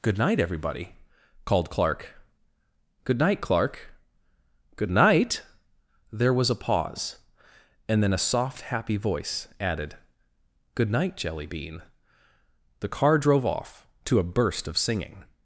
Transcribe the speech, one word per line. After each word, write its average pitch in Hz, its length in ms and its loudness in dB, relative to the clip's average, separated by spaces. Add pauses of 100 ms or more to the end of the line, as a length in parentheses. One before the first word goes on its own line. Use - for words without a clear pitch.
"Good 101 140 0
night 160 220 2
everybody," 80 560 -4 (500)
called 90 240 2
Clark. - 460 -2 (880)
"Good 120 160 0
night, 180 200 2
Clark." - 500 0 (840)
"Good 98 140 -4
night." 165 540 4 (680)
There 120 220 2
was 123 160 2
a 120 60 2
pause, - 640 -2 (680)
and 110 140 4
then 101 100 4
a 95 60 2
soft, 127 440 -2
happy 110 360 -4
voice 98 500 -4 (120)
added, 80 380 -4 (760)
"Good 113 160 0
night, 143 280 -2
Jelly 80 280 -6
bean." 80 380 -10 (960)
The 104 100 -6
car 151 300 2
drove 143 260 4
off - 400 -6 (200)
to 127 120 4
a 95 60 4
burst 87 440 0
of 80 80 -8
singing. 98 500 -4 (200)